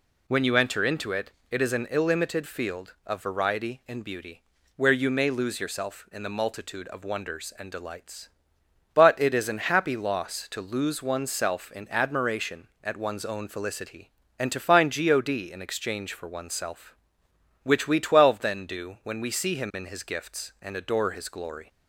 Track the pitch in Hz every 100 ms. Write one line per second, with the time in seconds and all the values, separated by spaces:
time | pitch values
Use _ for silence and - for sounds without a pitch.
0 | _ _ _ 135 131 123 127 107 107 156
1 | 110 95 - _ _ 127 127 120 120 147
2 | 160 165 165 165 143 - 98 90 95 -
3 | - 104 101 95 98 107 117 127 - 120
4 | 107 90 85 82 _ _ _ - 135 131
5 | 131 131 139 123 123 104 95 - 98 -
6 | - 104 101 104 110 - - 95 90 95
7 | 98 101 90 80 - - 95 90 85 90
8 | - - - _ _ _ _ _ _ -
9 | 165 - 139 123 110 107 - 180 170 120
10 | 104 98 82 - - - 95 123 147 143
11 | 131 131 135 - 104 90 - 101 104 110
12 | 131 139 120 110 - 85 - _ 104 101
13 | 107 104 104 107 104 107 101 - 92 85
14 | - _ _ _ 127 131 - 175 156 131
15 | 165 143 127 135 90 90 92 - 120 104
16 | 98 - 85 87 85 - 85 87 - _
17 | _ _ _ _ _ _ 127 139 - 156
18 | - 156 143 110 110 98 92 90 90 92
19 | - 110 120 - 190 156 113 95 90 95
20 | - 85 - - - _ 98 98 85 113
21 | 104 87 - 92 85 78 80 _